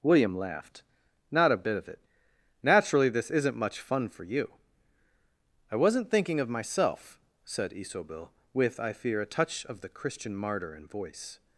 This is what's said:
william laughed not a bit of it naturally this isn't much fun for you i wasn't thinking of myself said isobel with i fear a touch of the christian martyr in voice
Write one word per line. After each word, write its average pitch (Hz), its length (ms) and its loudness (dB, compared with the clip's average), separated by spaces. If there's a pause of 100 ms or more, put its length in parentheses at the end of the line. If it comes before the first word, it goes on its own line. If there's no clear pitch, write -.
william 135 320 6
laughed 90 480 -8 (460)
not 156 220 4
a 113 60 4
bit 104 200 -2
of 90 100 -8
it 85 120 -14 (640)
naturally 147 460 6
this 113 200 -2
isn't 139 260 2
much 110 240 -4
fun 127 300 -2
for - 140 -14
you 113 300 -4 (1160)
i 107 40 -4
wasn't 208 340 2
thinking 175 300 2
of 127 100 -2
myself 117 680 -4 (260)
said - 280 -4
isobel 82 600 -12 (200)
with 127 260 0
i 113 140 -4
fear 107 280 -2
a 104 60 -4
touch - 380 -4
of 110 160 -12
the 95 80 -12
christian - 480 -8
martyr 98 380 -4
in 76 120 -18
voice - 540 -12 (160)